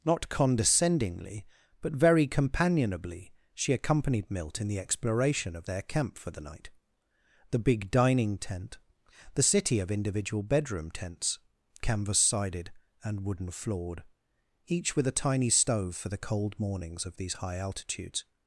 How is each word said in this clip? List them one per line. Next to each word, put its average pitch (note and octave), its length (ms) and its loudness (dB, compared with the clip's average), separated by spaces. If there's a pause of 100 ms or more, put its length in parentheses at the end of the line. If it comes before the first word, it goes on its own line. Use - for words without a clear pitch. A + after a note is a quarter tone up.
Not E3 260 0
condescendingly A2+ 1160 2 (360)
but D#3 120 -4
very D#3 340 8
companionably A#2+ 1040 0 (200)
she - 200 0
accompanied C3+ 560 0
Milt F2 320 -4
in G#2 60 -2
the G#2 120 -2
exploration A#2 760 0
of - 120 -10
their G#2 180 -4
camp - 360 -2
for - 120 -10
the D#2+ 100 -12
night D2+ 300 -14 (800)
the C3 80 0
big G#2+ 320 2
dining B2 460 4
tent, F#2+ 400 -8 (580)
the C#3 80 2
city G3 380 2
of F#2 100 -4
individual G#2 520 -2
bedroom G#2 480 -2
tents, - 480 -6 (420)
canvas G#2 380 0
sided F2+ 540 0 (300)
and G#2+ 220 -6
wooden F#2+ 260 -4
floored, F2 540 -6 (640)
each F3 280 -2
with C3+ 120 2
a C3 60 0
tiny C3 360 2
stove G2+ 480 2
for - 140 -6
the G2 80 -4
cold G#2 420 -2
mornings F#2 460 -4
of F2+ 100 -12
these F#2 240 -8
high F2+ 160 -6
altitudes. F#2+ 720 -8 (200)